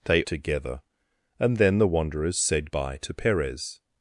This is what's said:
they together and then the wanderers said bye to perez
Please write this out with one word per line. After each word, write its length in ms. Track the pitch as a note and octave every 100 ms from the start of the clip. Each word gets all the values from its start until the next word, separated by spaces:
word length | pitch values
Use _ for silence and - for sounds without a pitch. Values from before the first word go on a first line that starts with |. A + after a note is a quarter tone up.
they 180 | - E2+ -
together 560 | D#2+ D2 D2 C2 C2 _ _ _ _ _ _
and 200 | B2 A#2
then 200 | G2 G2+
the 100 | G#2
wanderers 500 | E2 D#2 D2+ D#2+ -
said 340 | - D#2 D2+
bye 280 | D2 C2+ C#2
to 120 | -
perez 680 | - A#2 F#2+ C2+ C2 - - _ _